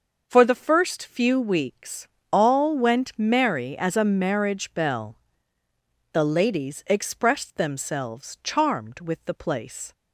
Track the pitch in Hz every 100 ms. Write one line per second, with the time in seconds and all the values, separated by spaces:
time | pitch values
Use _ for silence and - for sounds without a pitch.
0 | _ _ _ 247 240 247 - 320 359 -
1 | - - 247 262 220 175 131 _ - -
2 | - _ _ 185 220 269 302 294 233 240
3 | 262 - 214 247 247 147 123 - 185 220
4 | 208 196 185 208 202 196 - - 156 120
5 | 107 110 _ _ _ _ _ _ _ _
6 | _ 165 151 156 220 180 135 - - 208
7 | - - 233 285 - - 160 139 - 147
8 | 127 117 - - - - 302 170 110 -
9 | 165 165 - 165 - 131 - - - _
10 | _